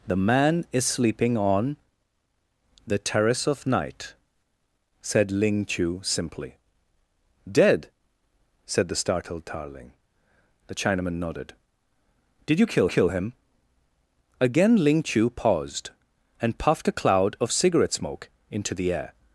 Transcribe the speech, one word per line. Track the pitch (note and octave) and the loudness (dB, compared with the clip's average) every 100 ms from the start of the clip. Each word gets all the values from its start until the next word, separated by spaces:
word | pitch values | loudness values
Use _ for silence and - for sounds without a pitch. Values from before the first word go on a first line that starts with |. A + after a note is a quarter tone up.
| - | -2
"The | |
man | F#2 G2 C3 D3 E3+ - | 0 2 2 2 0 -2
is | B2+ | -4
sleeping | - - A#2 G#2+ A#2+ A#2 | -2 0 0 0 0 0
on | G2+ G2 B2+ D3 _ _ _ _ _ _ _ _ _ _ - | 2 0 -2 -6 _ _ _ _ _ _ _ _ _ _ -4
the | G2+ | -4
Terrace | - A2 G#2+ B2+ - | 0 2 2 2 -2
of | C#3+ - | -2 0
Night," | A2+ C#2 - - _ _ _ _ _ _ _ _ _ | -2 -2 -12 -18 _ _ _ _ _ _ _ _ _
said | - A2 G2+ | -2 0 2
Ling | G2 G#2+ G#2 | 2 0 0
Chu | G2+ - E2+ F2+ | -2 -2 -2 -2
simply. | F#2 - E2 - C2 _ _ _ _ _ _ _ _ _ - | -4 -4 -6 -10 -14 _ _ _ _ _ _ _ _ _ -2
"Dead?" | G#2+ G3 F#2 - _ _ _ _ _ _ _ | 4 4 2 -4 _ _ _ _ _ _ _
said | - - F2 | -4 -2 0
the | |
startled | G2 - F2 - E2+ | -2 -2 -4 -6 -12
Tarling. | - E2 D2 C2+ B1 _ _ _ _ _ _ _ | -10 -12 -12 -14 -20 _ _ _ _ _ _ _
The | - | -14
Chinaman | F#2+ A2+ F#2+ F2+ E2+ | -4 -2 0 -2 -4
nodded. | E2+ D2 - - _ _ _ _ _ _ _ _ - | -6 -8 -14 -18 _ _ _ _ _ _ _ _ -2
"Did | D#3+ | 2
you | |
kill | A3+ - | 2 4
kill | F#2 - F2+ | 2 4 2
him?" | F#2 G#2 - _ _ _ _ _ _ _ _ _ _ | 0 -4 -10 _ _ _ _ _ _ _ _ _ _
Again | B2+ C3 G3+ A#3 | 0 4 4 6
Ling | D3 D#3 | 4 2
Chu | - A2 A#2 | 0 0 0
paused | - A#2 E2+ C#2+ - - _ _ _ _ _ | 2 2 2 -2 -10 -14 _ _ _ _ _
and | A#2 - | -4 0
puffed | - D#3+ - | 0 2 -2
a | |
cloud | - B2+ F#2+ G2 - | -2 2 2 2 -2
of | A#2+ | -4
cigarette | - F3+ E3 F#2 | 0 0 2 0
smoke | - D#2 C#2+ - _ _ | -2 -8 -10 -16 _ _
into | A2 G#2 | -8 -6
the | F2+ F2+ | -4 -2
air. | E2+ B1+ _ _ | -4 -8 _ _